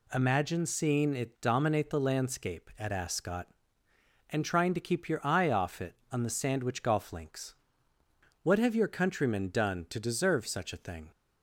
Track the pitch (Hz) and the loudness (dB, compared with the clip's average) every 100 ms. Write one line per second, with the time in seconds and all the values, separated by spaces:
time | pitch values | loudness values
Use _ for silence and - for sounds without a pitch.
0 | _ 131 127 135 147 170 165 - 156 147 | _ 0 2 2 0 -2 -2 0 2 2
1 | 147 135 120 _ 123 120 156 156 147 151 | 2 0 -6 _ 2 2 4 2 0 0
2 | 135 131 127 - 95 85 - - 107 95 | 2 2 0 -4 -6 -8 -14 -8 -4 -2
3 | 87 - - 90 - _ _ _ _ _ | -2 -6 -6 -8 -8 _ _ _ _ _
4 | _ _ _ 156 147 170 175 170 - 170 | _ _ _ -4 0 2 2 0 -2 -2
5 | - 156 143 175 175 107 90 - 87 _ | 0 -2 2 2 4 2 0 -4 -10 _
6 | _ 123 117 - 139 135 123 123 123 104 | _ -4 -2 -2 -2 0 -2 -2 2 2
7 | - 85 80 - - - _ _ _ _ | 0 -12 -12 -14 -16 -18 _ _ _ _
8 | _ _ _ _ 156 202 240 220 202 - | _ _ _ _ 2 4 4 2 0 2
9 | 185 - 131 101 95 117 104 90 82 117 | -2 2 0 0 0 0 0 -2 -6 -6
10 | 113 117 190 147 - - - 90 - 82 | -4 0 2 2 -2 -8 -8 -12 -12 -12
11 | 80 _ _ _ | -14 _ _ _